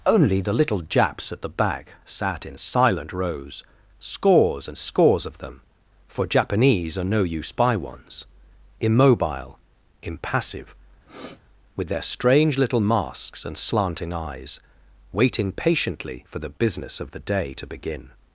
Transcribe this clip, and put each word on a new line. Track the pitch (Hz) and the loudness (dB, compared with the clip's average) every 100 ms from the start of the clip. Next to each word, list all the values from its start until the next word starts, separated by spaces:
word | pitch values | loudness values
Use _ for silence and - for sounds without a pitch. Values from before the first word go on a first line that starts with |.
Only | - 214 123 98 | 4 6 6 4
the | 95 | 0
little | 113 151 101 | 0 2 0
Japs | 80 131 92 - - | 2 2 2 0 -10
at | - | -8
the | 80 | -8
back | - 104 67 - - - | -2 -2 -2 -10 -20 -16
sat | - 98 80 | -6 -4 -4
in | 76 69 | -10 -10
silent | - 123 123 87 76 | -4 2 2 2 -4
rows, | 92 90 76 69 - - _ _ _ | -4 -4 -4 -10 -16 -18 _ _ _
scores | - - 202 175 92 71 73 | -10 -2 4 6 4 0 -8
and | 76 | -6
scores | - - 160 90 80 | -4 4 4 4 -2
of | - | -10
them | 69 - _ _ _ _ _ | -14 -14 _ _ _ _ _
(for | - 101 | -4 0
Japanese | 131 127 104 135 101 82 90 | 2 2 2 4 4 0 -4
are | |
no | 92 107 | 0 0
use | 90 82 76 | 0 -2 -6
by | - 120 107 | 0 0 0
ones), | 65 - - - - - - - - _ | -4 -12 -14 -16 -16 -20 -20 -20 -20 _
immobile, | 110 113 135 107 82 67 65 - _ _ _ _ | 2 6 6 6 2 -4 -12 -18 _ _ _ _
impassive, | - 80 - 131 - 73 65 - - - _ - - - _ _ _ - | -10 -8 -4 -4 -4 -8 -12 -20 -20 -20 _ -18 -18 -18 _ _ _ -8
with | 85 | -4
their | 82 | -4
strange | - - 123 139 156 131 | -4 0 4 6 4 2
little | 127 120 | 2 2
masks | 104 113 69 - - - | 2 2 0 -8 -10 -10
and | - - | -10 -6
slanting | - 113 95 85 85 | -2 0 0 -2 -6
eyes, | 85 76 65 69 - _ _ _ - _ | -6 -6 -8 -10 -10 _ _ _ -20 _
waiting | 98 123 - 98 | 0 2 2 -2
patiently | 90 - 170 - 82 - 64 _ | 0 0 0 -2 -6 -10 -12 _
for | 85 | -8
the | 76 | -8
business | - 117 80 65 - | -2 -2 0 -8 -8
of | 69 | -8
the | - | -10
day | - 101 73 67 | -2 -2 -2 -8
to | - | -10
begin. | - 80 73 64 - _ | -8 -8 -8 -10 -20 _